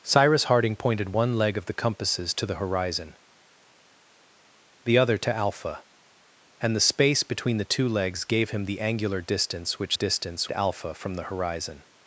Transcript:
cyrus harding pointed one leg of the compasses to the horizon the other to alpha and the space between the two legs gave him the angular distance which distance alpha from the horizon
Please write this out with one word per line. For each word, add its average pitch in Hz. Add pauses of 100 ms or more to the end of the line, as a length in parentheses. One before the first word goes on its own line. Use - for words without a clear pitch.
cyrus 143
harding 117
pointed 104
one 117
leg 107
of 95
the -
compasses 101
to -
the 95
horizon 90 (1700)
the 120
other 120
to 117
alpha 101 (760)
and 113
the 107
space -
between 117
the 101
two -
legs 95
gave 113
him 101
the 95
angular 107
distance 87
which 95
distance -
alpha 90
from 95
the 87
horizon 85 (220)